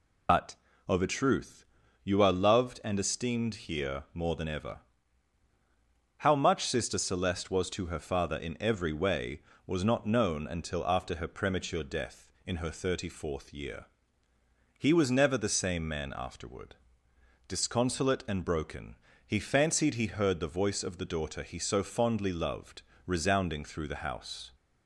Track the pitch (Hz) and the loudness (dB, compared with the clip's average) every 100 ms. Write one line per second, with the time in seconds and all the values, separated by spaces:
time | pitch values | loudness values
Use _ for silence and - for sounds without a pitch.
0 | _ _ - 101 - - _ _ - 95 | _ _ 4 4 2 -20 _ _ 0 0
1 | 90 - 135 90 - - _ _ _ _ | 2 0 2 2 -2 -20 _ _ _ _
2 | 98 98 98 92 104 117 127 - 110 101 | 0 6 6 6 6 6 4 -6 -4 -2
3 | 95 - 123 120 113 107 - 78 69 69 | -2 -2 -2 0 -2 -6 -6 -4 -2 -4
4 | - 85 85 80 80 76 - 50 _ _ | -8 -4 -2 -2 -2 -4 -8 -12 _ _
5 | _ _ _ _ _ _ _ _ _ _ | _ _ _ _ _ _ _ _ _ _
6 | _ _ 175 143 156 190 - 123 - 98 | _ _ 4 6 4 4 0 0 0 -2
7 | - 90 92 87 - 95 90 - 85 82 | -2 0 0 -2 -2 0 0 -4 -4 -6
8 | - 92 82 78 82 - 110 107 85 76 | -2 -2 0 -2 -6 -4 -2 0 -2 0
9 | 95 78 60 73 - - - 92 101 117 | 0 0 -4 -10 -14 -20 -4 0 2 2
10 | 107 120 101 76 73 85 - 90 - 90 | 2 2 2 0 -4 -6 -4 -2 2 0
11 | - 82 82 - 101 92 - 85 69 80 | 0 -6 -6 -2 -2 -2 -4 -6 -4 -6
12 | 60 - - _ - 87 82 - 92 87 | -6 -12 -20 _ -8 -6 -6 -4 -2 -2
13 | 87 - 80 69 - 73 69 - - _ | -6 -8 -8 -8 -10 -10 -8 -10 -16 _
14 | _ _ _ _ _ _ _ _ 131 170 | _ _ _ _ _ _ _ _ 4 6
15 | 131 127 139 127 104 - 95 87 80 76 | 6 6 6 4 0 0 0 0 -2 -4
16 | 69 - 62 - 58 60 50 - _ _ | -4 -6 -8 -10 -14 -14 -16 -20 _ _
17 | _ _ _ _ - 92 - 120 127 - | _ _ _ _ -8 -4 0 2 0 2
18 | 131 131 - 95 85 82 78 69 55 60 | 0 0 0 -2 0 0 -2 -10 -14 -18
19 | _ - _ 107 - 135 156 - 151 117 | _ -20 _ -2 2 2 4 4 0 2
20 | 107 87 101 85 82 85 101 98 104 87 | -2 2 2 2 -2 0 0 0 -6 -6
21 | 92 85 78 - 71 85 - 101 95 - | -4 -4 -4 -6 -10 -8 0 0 0 0
22 | 117 113 98 85 78 55 50 - _ - | 2 2 0 0 -2 -4 -10 -20 _ -16
23 | - 87 80 98 90 76 73 - 73 73 | -2 0 4 2 2 -4 -8 -8 -6 -4
24 | 73 60 - - - _ _ _ | -6 -8 -10 -14 -16 _ _ _